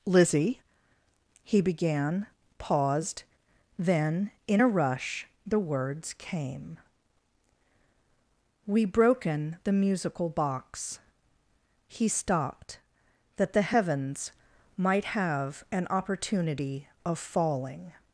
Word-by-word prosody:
"Lizzie" 180 Hz, -, +5 dB, 0.8 s
he 210 Hz, -3 st, +4 dB
began, 170 Hz, +1 st, 0 dB, 0.3 s
paused, 145 Hz, -1 st, 0 dB, 0.5 s
then 180 Hz, +2 st, +1 dB, 0.2 s
in 205 Hz, +2 st, +5 dB
a 250 Hz, -, +8 dB
rush 140 Hz, -, 0 dB, 0.2 s
the 215 Hz, +1 st, +3 dB
words 145 Hz, -4 st, -3 dB
came. 155 Hz, -2 st, -8 dB, 1.9 s
"We 220 Hz, +2 st, +4 dB
broken 180 Hz, -8 st, +3 dB
the 200 Hz, -, +1 dB
musical 190 Hz, -3 st, +1 dB
box." 145 Hz, -5 st, -4 dB, 0.9 s
He 225 Hz, -3 st, 0 dB
stopped, -, -, -1 dB, 0.6 s
that 195 Hz, -2 st, +1 dB
the 210 Hz, -, +5 dB
heavens 150 Hz, -, 0 dB, 0.4 s
might 190 Hz, +1 st, +2 dB
have 150 Hz, -9 st, -2 dB
an 185 Hz, -4 st, -1 dB
opportunity 165 Hz, -8 st, -2 dB, 0.2 s
of 170 Hz, -1 st, -1 dB
falling. 155 Hz, 0 st, -3 dB
170 Hz, 90 wpm, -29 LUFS, 150-195 Hz, 1.9 s, a